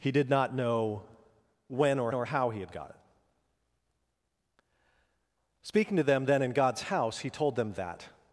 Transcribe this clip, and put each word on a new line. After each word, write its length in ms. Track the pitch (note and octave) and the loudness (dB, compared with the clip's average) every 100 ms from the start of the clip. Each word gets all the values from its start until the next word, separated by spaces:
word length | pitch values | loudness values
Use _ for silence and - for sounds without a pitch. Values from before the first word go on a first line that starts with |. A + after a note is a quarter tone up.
He 100 | C3+ | 2
did 200 | C#3 C3 | 0 2
not 200 | C#3 C3 | 2 2
know 520 | B2+ A#2+ A#2 A2 G#2 - - _ _ _ _ _ | 0 0 0 0 -4 -12 -20 _ _ _ _ _
when 320 | B2+ C#3+ C#3 | 0 2 2
or 120 | A#2 | 0
or 120 | B2 | -2
how 280 | A#2 C#3 B2 | -2 0 -2
he 80 | G#2+ | -2
had 120 | F2+ | -10
got 200 | E2 C#2+ | -12 -14
it. 40 | - _ _ _ _ _ _ _ _ _ _ _ _ _ _ _ _ _ _ _ _ _ _ _ _ _ _ | -18 _ _ _ _ _ _ _ _ _ _ _ _ _ _ _ _ _ _ _ _ _ _ _ _ _ _
Speaking 340 | - G#3+ G#3+ F#3+ | 0 0 2 2
to 60 | |
them 220 | C#3 C3+ C3+ | 4 2 4
then 180 | C#3 | 2
in 80 | B2+ | 2
God's 320 | B2 C3 - | 2 2 0
house 340 | - F#3 A#2 - | -4 -2 -2 -4
he 140 | C3+ | -10
told 240 | - D3+ B2 | -2 -2 0
them 180 | A2 | -4
that. 360 | F#2 F2+ E2+ - _ _ | -4 -8 -10 -18 _ _